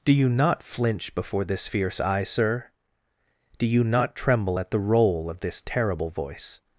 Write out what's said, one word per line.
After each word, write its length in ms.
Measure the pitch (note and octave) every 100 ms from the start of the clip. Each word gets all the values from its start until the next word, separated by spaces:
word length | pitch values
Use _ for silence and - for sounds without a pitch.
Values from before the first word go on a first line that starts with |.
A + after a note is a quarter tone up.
Do 100 | -
you 160 | C#3+ C3
not 340 | A#2+ D#3 -
flinch 500 | - - A#2 G#2+ -
before 320 | - - G2
this 220 | F#2 F#2+ -
fierce 320 | G#2+ F#2 -
eye, 240 | F#2 G2
sir? 420 | G2 - A2 A#2+ - _ _ _ _ _ _ _ _ _
do 60 | A#2
you 160 | A#2+
not 320 | A#2 A#2+ B2
tremble 440 | - - A#2+ F#2+ F2+
at 120 | F#2
the 100 | G#2+
roll 500 | G2+ A2+ A2 E2 E2
of 120 | E2
this 200 | F2+ - -
terrible 440 | B2 A2 E2 E2+
voice? 520 | D#2+ C#2 D2 - - _